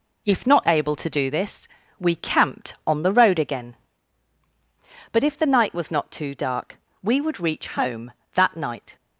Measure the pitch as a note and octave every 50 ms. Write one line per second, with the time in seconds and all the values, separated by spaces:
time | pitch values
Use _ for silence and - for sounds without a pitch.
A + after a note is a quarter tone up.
0 | _ _ _ _ _ G#3 G3 - - B3 C#4+ B3+ - - E3 D#3 C#3+ D3+ D3+ -
1 | - D#3 - D3 C3+ C3+ C3 D#3+ G#3 G3+ - - - _ - _ _ _ _ _
2 | F3+ F3 E3+ - - - - D#4+ G3+ D3 - - - - - _ _ - D#3 D3
3 | D#3 F#3 G#3 A#3+ A#3+ G#3 F3+ E3+ D3 - C#3+ B2+ A#2 A#2+ B2 _ _ _ _ _
4 | _ _ _ _ _ _ _ _ _ _ _ _ _ _ _ _ _ - - -
5 | - _ - A3+ B3 D4+ - - D#4+ C#4+ C4+ B3 A3 - - E3+ D#3+ - E3 D3
6 | - _ - - D#3 C#3+ C#3 - D3 C3 B2+ B2 - _ - _ _ _ _ _
7 | - G3 B3 C#4 C#4+ D#4 C#4+ - F3 E3 D#3 - - - - - B3+ B2+ A#2+ A2+
8 | A#2 B2 - _ _ _ _ F#3+ F#3 - - E3+ D#3 B2 A#2 G#2 _ - - _
9 | _ _ _